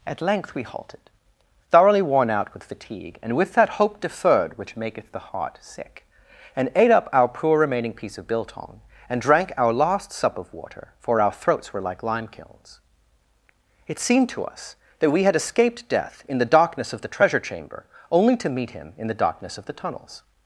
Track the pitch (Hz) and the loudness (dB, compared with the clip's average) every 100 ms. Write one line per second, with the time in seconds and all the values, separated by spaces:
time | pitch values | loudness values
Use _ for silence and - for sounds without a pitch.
0 | - - 170 208 - 147 120 - - - | -10 -4 -2 -2 -4 -10 -10 -12 -16 -20
1 | _ _ _ _ _ _ _ 170 196 202 | _ _ _ _ _ _ _ 8 8 4
2 | 170 135 117 107 95 101 - 104 - 101 | 2 2 2 0 -2 -10 -16 -18 -14 -12
3 | 85 - 110 120 185 - 214 - 208 - | -14 -12 -4 -2 0 2 2 2 -2 -2
4 | 170 - 185 120 82 - 98 - 110 110 | -10 -2 2 2 2 -8 -14 -8 -10 -10
5 | - 95 - 98 78 - - - - - | -14 -16 -10 -8 -8 -10 -20 -18 -18 -18
6 | _ _ _ - - - 131 185 233 214 | _ _ _ -20 -10 -6 -2 4 6 4
7 | - 135 123 - 160 156 151 123 117 - | 4 2 2 0 0 2 2 -2 -4 -10
8 | 104 - 90 113 107 - - 107 _ _ | -14 -14 -6 -6 -6 -14 -18 -20 _ _
9 | - 123 127 156 185 - 117 117 156 196 | -8 -4 4 2 2 0 0 2 0 0
10 | - - 123 - 87 82 - - - _ | -6 -4 -4 -4 -12 -16 -16 -18 -20 _
11 | - 117 101 - - 143 - 101 92 92 | -2 2 2 0 -2 -2 -4 -8 -6 -6
12 | 113 113 113 - - - - - _ _ | -6 -6 -8 -16 -20 -20 -20 -20 _ _
13 | _ _ _ _ _ _ _ _ - 156 | _ _ _ _ _ _ _ _ -12 -8
14 | - 247 247 - - - - - _ _ | 0 2 2 -4 -10 -10 -20 -20 _ _
15 | 156 165 190 160 - - 240 233 - 110 | 0 4 2 2 -2 0 0 -2 -4 -4
16 | - - - 131 120 156 165 - 113 113 | -4 -16 -8 -2 4 4 4 -2 -10 -8
17 | - - 196 147 - 87 73 - _ - | -12 2 2 2 -4 -12 -14 -18 _ -20
18 | _ 170 226 240 165 127 117 85 76 - | _ 2 2 2 -2 -6 -8 -10 -18 -10
19 | 110 107 87 - - - - 151 180 - | -8 -2 -2 -2 -14 -14 -14 -10 -10 -10
20 | - - _ _ | -16 -20 _ _